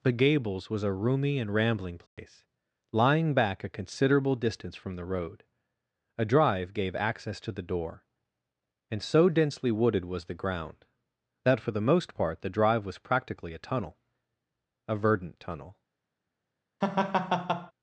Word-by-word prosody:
The 130 - +4
Gables 120 -7 +2
was 110 -1 -4
a 100 -1 0
roomy 135 +8 0
and 110 -6 -3
rambling 110 -6 0
place - - -21 0.5
lying 145 +7 +4
back 110 -7 +2
a - - -6
considerable 135 +7 +2
distance 115 -7 -4
from 95 -2 -10
the 90 - -9
road. 90 -2 -6 0.7
A 115 - 0
drive 105 - +3
gave 95 -4 -3
access - - -3
to - - -8
the 100 - -8
door, 85 -2 -6 0.9
and 110 -2 -5
so 160 - +6
densely 150 -7 +1
wooded 110 -3 +2
was 90 -1 -7
the 90 - -8
ground, 85 -3 -6 0.6
that 130 +1 +5
for 120 - -4
the 105 - -3
most 160 +11 +2
part - - -2
the 95 - -5
drive 110 +2 +3
was 90 -2 -9
practically 85 -1 -3
a 80 - -13
tunnel - - -5 0.9
a 110 - 0
verdant 105 -6 0
tunnel. - - -12
110 Hz, 150 wpm, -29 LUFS, 95-130 Hz, 0.9 s, so